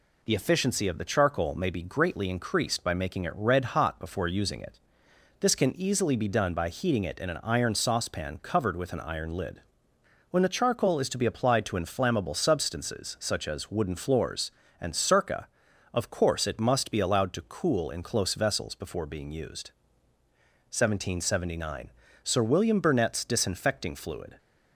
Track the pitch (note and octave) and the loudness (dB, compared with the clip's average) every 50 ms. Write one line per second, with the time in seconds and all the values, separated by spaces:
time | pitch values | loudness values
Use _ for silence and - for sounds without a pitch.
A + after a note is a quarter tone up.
0 | _ _ _ _ _ - G#2+ G2 - - E3+ - - C3 - - G#2+ F#2 E2+ - | _ _ _ _ _ -2 -2 0 2 2 2 4 4 0 0 2 0 0 -2 -2
1 | - - - D3 C#3+ C#3+ - - E2+ D2 C#2+ - F#2 F#2 F2 F2+ E2+ F2+ - C3+ | -6 0 4 4 4 4 4 0 -2 -2 0 -2 -2 -2 -2 -4 -8 -4 0 2
2 | D#3+ F3+ - - G2+ F#2 F#2 F2+ - - - F3+ B2 - - - _ F2+ F2 F2+ | 2 2 2 -2 -2 -2 -2 -4 -4 -2 -2 0 0 0 -4 -2 _ 0 0 0
3 | F#2 F#2 - G2 F2+ D#2+ - F#2+ G#2 A2+ B2+ C3+ B2 A2 - D#3 C3+ - - - | 0 -2 -2 -4 -4 -4 -6 -2 2 4 4 4 2 0 0 2 2 2 0 -4
4 | - - - G2+ F2+ E2+ F2+ G2+ G2+ F2 C2+ A1 G1+ - - _ _ _ _ _ | -14 -8 -4 -2 -2 0 0 0 -2 -2 -4 -6 -10 -12 -16 _ _ _ _ _
5 | _ _ _ _ _ _ _ _ - G3 - - D3 C3 - - F#3 F#3+ G3+ - | _ _ _ _ _ _ _ _ 2 2 4 4 2 2 2 0 -2 0 2 2
6 | G3 D3+ C3+ A2 A2 G2+ F#2+ A2 G2 F2+ E2 E2+ E2+ E2+ - - - F#3 C#3+ A2 | 2 2 2 2 0 0 0 0 0 2 0 -2 -2 -4 -4 -2 0 2 2 2
7 | F#2+ D#2 - - F#2 F2+ E2 - - G#2+ A#2 B2 B2 A#2 G#2 - - A#2+ A2+ A#2+ | 0 -2 -4 -6 -6 -6 -6 -6 -2 0 2 2 2 2 2 0 0 0 0 0
8 | A2+ - - - D2+ C#2+ D2+ D#2+ - - - F3 C3 G#2 E2+ F2 F2+ F2 F2 D2+ | -2 -4 -8 -8 -8 -8 -8 -10 -10 -2 0 2 2 2 -2 -2 -6 -6 -6 -8
9 | - D2+ D#2+ D#2+ D#2+ D#2+ E2 F2+ E2 G1+ G1+ - _ _ _ _ _ _ _ _ | -6 -6 -6 -4 -4 -4 -4 -4 -6 -6 -8 -14 _ _ _ _ _ _ _ _
10 | _ _ _ _ _ _ - F3+ F#3 F3+ - - B3 B3+ A#3 - A3+ F#3+ E3+ C#3+ | _ _ _ _ _ _ 2 2 2 2 2 2 2 2 2 2 2 2 4 2
11 | C3 - - B2 B2 A2 - - - B2 A#2+ A2+ G#2 - - F#2 E2 - - - | 0 -2 0 0 0 0 0 2 4 4 4 4 2 0 -2 -2 -2 -4 -2 0
12 | C3 A#2+ A#2 G#2+ F#2 D2+ D2 - - D#3 D#3 D3 - - - D2 - - - - | 0 2 2 0 -2 -2 -4 0 4 4 4 4 2 -4 -4 -6 -8 -8 -10 -10
13 | - - - - - - G#2 E2+ - D#2 D2+ D2 - - G2+ G#2+ A2 F2+ F2+ - | -12 -12 -12 -8 -4 -4 -2 -2 -2 -4 -6 -6 -6 -4 0 0 0 0 -2 -4
14 | - C3 C3+ A#2+ F2+ A#1 G1+ - - - _ _ _ _ _ _ - E2+ D#2+ - | 0 2 2 2 2 0 -2 -6 -6 -8 _ _ _ _ _ _ -8 -6 -4 -2
15 | - - F#3 G3+ - - - - - - _ _ _ _ _ _ _ _ - A#2+ | 2 4 4 4 4 0 -6 -6 -6 -12 _ _ _ _ _ _ _ _ -2 -2
16 | - - - - A3+ D#3 - - - G2+ F#2 - A2 A#2 C3+ C3 - - - G#2+ | -2 -2 0 4 4 4 4 2 0 -2 -2 0 2 2 2 2 0 -2 0 0
17 | F#2+ F2+ G2+ G2 F#2+ F#2 - G2+ - _ - - - F3+ B2+ F2+ D#2+ C2 B1 F2 | 2 4 4 2 2 2 -2 -10 -12 _ -10 -4 0 0 0 0 0 -2 -6 -8
18 | F2 - - A2 F#2+ - - G2 G#2+ G#2+ - - - - - _ G2 - - F2+ | -6 -2 0 0 0 0 0 0 0 0 0 -2 -4 -8 -10 _ -12 -8 -6 -6
19 | D#2 C#2+ D#2+ D2+ C#2 D2 D2+ D#2+ D2+ - - - - - _ _ _ _ _ _ | -6 -6 -8 -8 -8 -8 -8 -8 -10 -10 -12 -14 -14 -16 _ _ _ _ _ _
20 | _ _ _ _ _ _ _ _ _ _ _ _ _ _ - - B2 A2 G#2+ F#2+ | _ _ _ _ _ _ _ _ _ _ _ _ _ _ 0 2 2 2 2 0
21 | - G2+ F2+ F2+ - - G#2 F#2 F2 E2+ E2 E2 D#2+ D#2 D2 B1+ - - - _ | -2 -2 -2 -2 0 0 0 0 -2 -4 -4 -4 -6 -6 -6 -8 -10 -14 -18 _
22 | _ _ - _ _ - - C3 A2+ A2 C#3 F3+ A3+ A3+ A3 G3 D#3 D#3+ C#3 A#2+ | _ _ -20 _ _ 0 2 2 4 4 4 4 4 4 2 4 4 4 4 4
23 | A#2 - - - - - A#2+ - - G2 F2+ - - C#3 - - - F2 C#2+ - | 4 2 0 -4 -2 0 0 0 0 0 -2 0 0 -2 -2 0 -6 -8 -6 -6
24 | - F2 D2 G#1 G1+ - - - _ _ _ _ _ _ _ | -8 -8 -8 -8 -10 -16 -18 -20 _ _ _ _ _ _ _